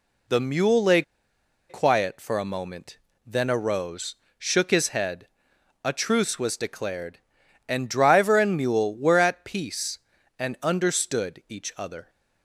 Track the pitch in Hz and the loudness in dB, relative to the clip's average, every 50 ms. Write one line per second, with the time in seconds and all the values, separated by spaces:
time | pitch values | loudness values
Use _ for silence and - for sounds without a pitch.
0 | _ _ _ _ _ _ 123 120 131 131 139 165 190 214 233 233 208 190 180 170 | _ _ _ _ _ _ -2 0 0 -2 0 0 2 4 4 4 4 6 4 4
1 | 156 _ _ _ _ _ _ _ _ _ _ _ _ _ - - - 139 123 110 | 4 _ _ _ _ _ _ _ _ _ _ _ _ _ -6 0 2 4 4 4
2 | 98 92 - - - - 117 104 98 98 98 92 92 92 90 87 - - - _ | 2 -2 -6 -12 -8 -4 -4 -4 -4 -4 -6 -8 -8 -8 -12 -14 -16 -20 -20 _
3 | _ _ _ _ _ 117 107 123 123 127 123 120 107 110 104 95 90 87 85 90 | _ _ _ _ _ -6 -4 -4 -2 0 -2 -2 0 -2 -2 -2 -4 -6 -8 -10
4 | - - - _ _ _ _ _ - - - 180 180 180 190 170 151 - - 117 | -12 -12 -14 _ _ _ _ _ -6 0 0 0 2 4 2 2 2 0 -2 -2
5 | 101 92 90 87 - _ _ _ _ _ _ _ _ _ _ _ - 131 135 - | -2 -2 -6 -10 -16 _ _ _ _ _ _ _ _ _ _ _ -6 -6 -4 -4
6 | - - 226 233 208 - - - 127 113 - - 117 104 - - 110 101 92 90 | -2 0 2 2 2 0 -2 -4 -4 -4 -4 -4 -8 -10 -8 -8 -6 -6 -6 -6
7 | 87 85 90 _ _ _ _ _ _ _ _ _ _ - 127 127 131 117 120 127 | -10 -12 -14 _ _ _ _ _ _ _ _ _ _ -6 -4 -4 -4 -4 0 4
8 | 135 139 160 190 202 208 214 214 214 208 185 151 135 123 117 110 107 104 104 117 | 6 6 6 6 6 4 2 2 2 2 0 0 0 2 2 2 2 0 -2 0
9 | 131 160 170 175 175 175 180 _ _ - - 202 151 104 - - - - - _ | 2 4 4 4 4 2 0 _ _ -8 -8 -6 -6 -6 -8 -8 -8 -8 -10 _
10 | _ _ _ _ _ _ _ - 127 127 123 _ - 160 175 185 180 180 - - | _ _ _ _ _ _ _ -8 -6 -6 -6 _ -2 -2 0 2 0 0 0 0
11 | - - 139 120 98 90 80 - _ _ 110 98 - - - - 101 87 85 85 | -2 -2 -2 -2 -2 -4 -8 -14 _ _ -14 -12 -12 -12 -10 -10 -10 -10 -10 -14
12 | 85 _ _ _ _ _ _ _ | -16 _ _ _ _ _ _ _